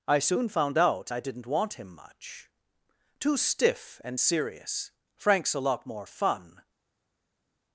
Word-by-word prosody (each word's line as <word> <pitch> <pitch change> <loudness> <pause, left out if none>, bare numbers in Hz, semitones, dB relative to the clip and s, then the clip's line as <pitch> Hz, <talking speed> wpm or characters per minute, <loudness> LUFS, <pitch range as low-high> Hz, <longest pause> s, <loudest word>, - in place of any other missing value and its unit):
"I 145 - +5
soon 180 - +2
found 150 -5 +1
out 175 -7 +2
I 120 - -3
didn't 125 -2 -9
want 160 - 0
him 95 - -14
much 85 - -15 0.7
too 290 +2 +1
stiff 475 - +1
and - - -2
serious. - - 0 0.2
Frank's 195 -7 +3
a 140 - -2
lot 130 -3 -1
more 105 -3 -9
fun." 90 -1 -3
145 Hz, 140 wpm, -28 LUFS, 120-205 Hz, 0.7 s, I